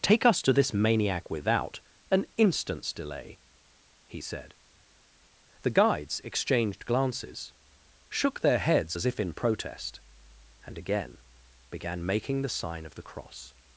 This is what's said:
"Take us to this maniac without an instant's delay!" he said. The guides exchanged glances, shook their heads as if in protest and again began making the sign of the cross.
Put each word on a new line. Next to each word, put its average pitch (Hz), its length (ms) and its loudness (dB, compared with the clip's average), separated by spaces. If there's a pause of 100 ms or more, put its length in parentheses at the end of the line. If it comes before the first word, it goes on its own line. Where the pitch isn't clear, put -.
"Take - 240 4
us 226 180 8
to 127 100 6
this 135 200 4
maniac 107 560 2
without 80 500 -2 (300)
an 190 160 2 (100)
instant's 170 560 0
delay!" 71 480 -10 (680)
he - 120 -10
said. - 360 -10 (1040)
The - 80 0
guides 117 540 2
exchanged 117 640 -2
glances, 127 680 -4 (560)
shook - 320 -2
their 131 180 4
heads 92 380 2
as 87 100 -4
if 123 140 0
in 92 140 0
protest - 680 -4 (640)
and - 140 -10
again 85 400 -4 (520)
began 87 360 -4
making 110 360 0
the 135 120 -4
sign 82 320 -6
of 78 80 -14
the - 80 -12
cross. - 520 -16 (220)